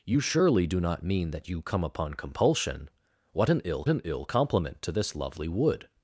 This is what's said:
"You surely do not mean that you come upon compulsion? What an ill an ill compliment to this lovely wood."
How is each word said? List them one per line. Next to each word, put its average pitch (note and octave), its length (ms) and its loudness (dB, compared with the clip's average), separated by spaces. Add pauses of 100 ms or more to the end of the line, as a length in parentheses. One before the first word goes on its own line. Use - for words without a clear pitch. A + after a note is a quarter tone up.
"You A#2 160 2
surely C#3+ 460 4
do F2+ 140 0
not E2+ 240 0
mean F2+ 260 0
that - 180 -8
you F2+ 140 -4
come F2+ 220 -2
upon D2+ 320 -4
compulsion? C#2+ 760 0 (440)
What A2 180 2
an E3 160 4
ill D2+ 220 -4
an D#3 160 2
ill C#2+ 180 -4
compliment A2 600 0
to E2+ 80 -4
this G#2 220 -2
lovely D2+ 360 -6
wood." G2 400 -2 (140)